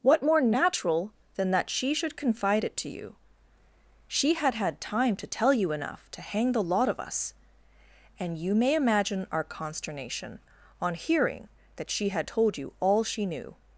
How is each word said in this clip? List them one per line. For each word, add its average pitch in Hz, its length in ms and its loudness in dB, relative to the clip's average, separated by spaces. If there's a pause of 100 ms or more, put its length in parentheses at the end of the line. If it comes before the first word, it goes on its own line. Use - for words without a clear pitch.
What 262 220 4
more 311 180 4
natural 220 720 2 (220)
than 190 160 0
that 185 180 2
she 269 240 -2
should 302 240 -4
confide 214 460 2
it - 140 -4
to - 120 -8
you? - 260 -12 (920)
She - 260 2
had 294 220 0
had 196 260 -2
time 226 360 0
to - 100 -10
tell 254 260 2
you 202 180 2
enough - 400 -6
to - 100 -14
hang 226 300 -2
the 233 120 0
lot 190 260 2
of - 100 -2
us; - 340 -6 (840)
and 170 180 -4
you 180 180 0
may 247 180 4
imagine 208 580 2
our 160 120 0
consternation 147 960 -8 (420)
on 175 140 0
hearing 285 540 0 (260)
that - 140 -8
she 202 200 -2
had 185 180 -2
told 220 320 0
you 135 220 -10
all 202 240 4
she 214 220 -4
knew! 131 300 -8 (220)